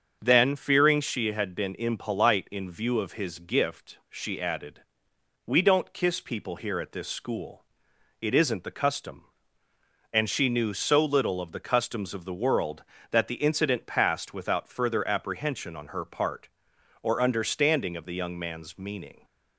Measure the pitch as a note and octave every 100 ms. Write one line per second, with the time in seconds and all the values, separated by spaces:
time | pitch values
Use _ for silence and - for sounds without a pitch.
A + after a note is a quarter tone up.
0 | _ _ A#2 B2 C3 C#3+ - C#3 D3+ D3
1 | C#3+ C3 A2 G#2 G2 F#2 G2 F#2+ A#2 A2
2 | - G2 A2+ G#2 - G2+ F#2 E2 A#2 A#2+
3 | F#2+ - F#2 E2 F2 B2+ E2+ - - -
4 | _ - - G2 F2 D#2+ D2+ - _ _
5 | _ _ _ _ - D#3 F#3+ F#3+ - -
6 | F3 - - A2 - F2 G#2+ F#2 D#2+ F#2
7 | E2 - - A2+ D#2 - _ _ _ _
8 | _ _ A2 C3 D#3 G2+ - - C#3 -
9 | - C#2 - _ _ _ _ _ _ _
10 | _ A2 A2 - C3+ A#2+ A2+ G2 - D3
11 | D3+ C#3 A2 F2+ F2 A2 - B2 - A2
12 | F#2 G2 F2+ F2+ B2+ A2+ D#2 D2+ - -
13 | - - - B2+ D3 D#3 D3 B2 - -
14 | G2 D#2+ - G2 G2 F2+ - - B2 A2
15 | G2 G2+ G2+ F#2 D3 C3 F#2 D#2+ D2 F#2
16 | E2 - F#2 C#2 - _ _ _ _ _
17 | A#2 A2+ B2+ A#2 G#2+ - C#3+ D#3 F#2+ E2+
18 | E2 F2+ F2+ F2 E2+ D#2+ D#2+ - F#2+ G#2
19 | D#2 - _ _ _